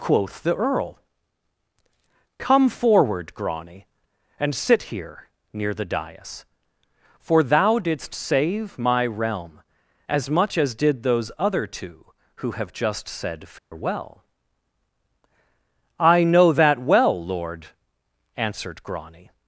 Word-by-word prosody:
Quoth 100 - 0
the 170 +1 0
Earl: 260 +6 -2 1.4
"Come 265 0 +5
forward, 140 - +2
Grani, 85 +4 -7 0.5
and 145 -1 -1
sit 240 -3 +2
here 95 -8 -11 0.2
near 105 -1 -3
the 105 - -5
dais; 80 -2 -8 0.8
for 160 -1 +3
thou 155 - +4
didst 165 - -4
save 185 +6 -2
my 125 0 +2
realm 105 -8 -5 0.5
as 145 -3 -2
much 180 +6 +1
as 145 -6 +1
did 140 0 0
those 120 -4 0
other 200 0 -1
two 85 -3 -13 0.2
who - - -6
have - - -7
just - - -4
said - - -8
farewell." - - -8 1.8
"I 170 +1 +6
know 170 0 +7
that 150 -2 +5
well, 125 -7 +4
lord," 85 -2 -7 0.7
answered - - -6
Grani. 80 +3 -11
130 Hz, 115 wpm, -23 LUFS, -, 1.8 s, know